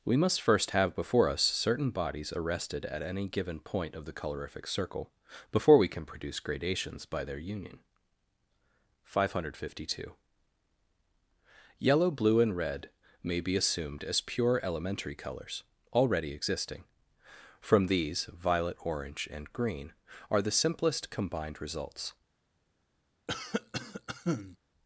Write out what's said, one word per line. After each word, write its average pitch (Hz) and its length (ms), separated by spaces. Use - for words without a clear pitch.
We 110 140
must 180 240
first - 300
have 95 240
before 85 340
us 73 140
certain 123 480
bodies 76 440
arrested 82 500
at 76 180
any 95 240
given 87 320
point 85 340
of 80 120
the 76 80
colorific 71 540
circle, - 440
before 147 260
we 98 100
can - 180
produce - 340
gradations 76 680
by 73 180
their 71 140
union. 95 420
Five 98 300
hundred 80 220
fifty - 320
two. - 260
Yellow, 156 320
blue, 113 300
and 113 160
red, 80 340
may 87 160
be 92 160
assumed 76 480
as 85 180
pure 120 420
elementary 85 520
colours, - 480
already 98 380
existing; - 540
from 101 260
these, 87 480
violet, 87 460
orange, 73 520
and 76 220
green, 82 400
are 104 100
the 104 100
simplest 160 600
combined 82 500
results. 76 540